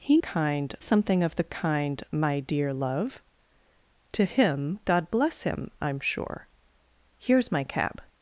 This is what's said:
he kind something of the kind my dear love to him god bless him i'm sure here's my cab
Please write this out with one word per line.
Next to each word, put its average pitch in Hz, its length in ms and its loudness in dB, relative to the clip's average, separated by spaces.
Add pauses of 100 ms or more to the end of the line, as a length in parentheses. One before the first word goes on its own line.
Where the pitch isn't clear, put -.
he 294 140 6
kind 147 680 0
something 202 400 4
of 165 140 0
the 160 80 0
kind 147 640 -2
my 151 300 0
dear 143 320 -2
love 135 500 -4 (880)
to 202 140 2
him 160 600 0
god 175 240 2
bless 277 340 0
him - 280 -4 (100)
i'm 139 200 -4
sure - 480 -6 (680)
here's 254 320 2
my 143 140 0
cab - 400 -4 (180)